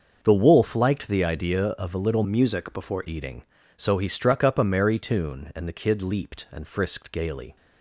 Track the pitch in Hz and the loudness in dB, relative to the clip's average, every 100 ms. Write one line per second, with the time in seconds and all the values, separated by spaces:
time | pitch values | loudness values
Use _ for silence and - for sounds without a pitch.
0 | _ _ - 101 123 156 110 117 123 139 | _ _ 4 6 8 8 6 2 0 0
1 | - 101 85 82 85 92 101 - 92 95 | -2 0 0 0 -2 0 -2 -4 -6 -2
2 | 104 113 101 110 127 98 - - - 95 | 0 0 0 2 2 0 -6 -12 -8 -8
3 | - 80 67 60 - _ _ - - 98 | -6 -8 -8 -12 -20 _ _ -6 -2 0
4 | 98 - 123 135 135 135 107 92 104 110 | 0 0 0 2 2 2 0 2 2 0
5 | - 110 80 67 73 - 85 - 107 104 | -2 -2 -2 -8 -12 -10 -10 -4 -2 -2
6 | 92 101 - - - 76 78 - 92 - | -2 -4 -6 -14 -14 -14 -10 -4 -4 -4
7 | - 85 82 67 64 - _ _ | -8 -6 -6 -6 -12 -20 _ _